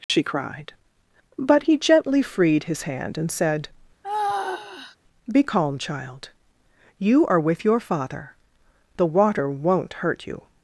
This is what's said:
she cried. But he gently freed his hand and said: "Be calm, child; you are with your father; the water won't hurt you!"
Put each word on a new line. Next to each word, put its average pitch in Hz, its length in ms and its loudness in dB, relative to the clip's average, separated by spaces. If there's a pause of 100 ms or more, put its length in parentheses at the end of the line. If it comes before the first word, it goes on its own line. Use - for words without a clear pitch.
she - 220 0
cried. 143 500 -8 (640)
But 294 260 4
he 311 160 4
gently 285 460 4
freed 156 400 2
his 156 200 -6
hand 135 360 -8
and 160 120 -4
said: 156 380 -2 (1600)
"Be 262 120 4
calm, 151 360 0
child; 131 520 -10 (680)
you 247 280 4
are 175 140 2
with 160 240 -2
your 220 160 2
father; 147 540 -6 (600)
the 180 100 2
water 165 440 2
won't 151 440 0
hurt - 320 -4
you!" - 180 -10 (200)